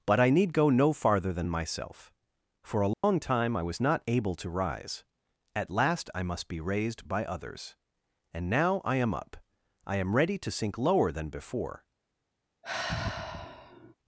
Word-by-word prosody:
But 105 +2 +5
I 125 0 +8
need 170 +5 +5
go 150 -1 +6
no 140 +4 +6
farther 105 -9 +2
than 85 -1 -3
myself: 85 -1 -5 0.5
for 105 - -1
a 100 - +3
long 180 - +2
time 120 -4 +1
I 85 - -1
was 85 +3 -4
not 145 +7 +2
able 115 -6 +1
to 90 +3 -8
rise; 95 +2 -4 0.5
at - - -2
last 145 - +1
I 90 - -3
must 85 -1 -5
be 85 - -7
raised 105 +7 -3
by - - -1
others; - - -9 0.6
and 85 +2 -5
now 180 - +3
I 130 - +1
am 120 -5 +2
up, - - -9 0.5
I 100 - -2
am 95 +2 0
ready 165 +9 +4
to - - -6
sink 105 -3 -3
lower - - +4
than 80 -1 -7
before. - - -7
110 Hz, 165 wpm, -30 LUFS, 90-140 Hz, 0.6 s, I